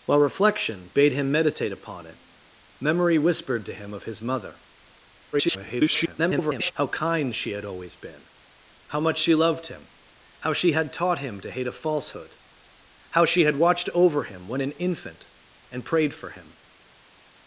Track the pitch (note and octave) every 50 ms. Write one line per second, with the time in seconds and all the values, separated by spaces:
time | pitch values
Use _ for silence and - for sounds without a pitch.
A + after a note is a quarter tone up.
0 | _ - C#3+ D3 D3 C3+ - - G3 G#3+ G#3 - - - G#2+ F#2 F2+ F2+ - C#3
1 | C#3+ D3 B2+ C#3+ C#3 C3+ C#3+ D#3 D#3+ D#3 - - B2 G#2 G2 - - - G2 F2
2 | E2 D#2+ F2 - - - - - - - - - - - - - B2+ D3 E3 F3
3 | F3 E3+ E3 D#3 C#3+ E3+ E3 - - - B2 A2+ G2 G#2+ G2 G2 G2+ G2+ G#2 G2
4 | - A2+ G#2 - A2+ A#2+ C3 B2 G2 E2+ D#2 - - - - - - - - -
5 | - - - - - - - C#3+ - E3+ - G2 G2 - B2 B2 - - - -
6 | - - - - D#3+ F3+ D#3 C#3+ D#3 D3+ C#3 A#2 G#2+ - - - D3 - - -
7 | D#3 E3 E3 D#3+ D3 B2+ A2+ - - A#2 G2+ G#2 G2+ G#2 F#2 F2+ F#2 F2 - -
8 | - F2+ D#2 C#2+ C2 - - - - - - - - - - - - - - D3+
9 | D#3 E3 D3 - - E3+ D#3+ D#3 D#3+ E3+ D#3 - - - F#2+ D2+ - - - -
10 | - - - - - - - - - D#3 D3 - - F3 C#3 D#3 D#3 C#3+ - -
11 | F3 F#3 F3 C#3 C#3 B2 G#2 G2 - G#2 - B2+ B2+ B2 A2+ - - D#3 D#3 D3
12 | - - - G#2 G#2 - - - - - - - - - - - - - - -
13 | - - - E3 E3+ D#3 - F3+ D#3 D3+ D3 C#3 E3 F3 F3 F3 - - - F3
14 | F3+ F3 D3 D3 - - G2+ F2+ F2+ F#2+ B2 C#3 C3+ C#3 - - F3 F3+ F3 -
15 | - F#2 - - - - - - - - - - - - B2 B2+ A2+ - E3 D#3+
16 | D#3 C#3+ - - - F2 - F#2 E2 D2+ - - - - - - - - - -
17 | - - - - - - - - -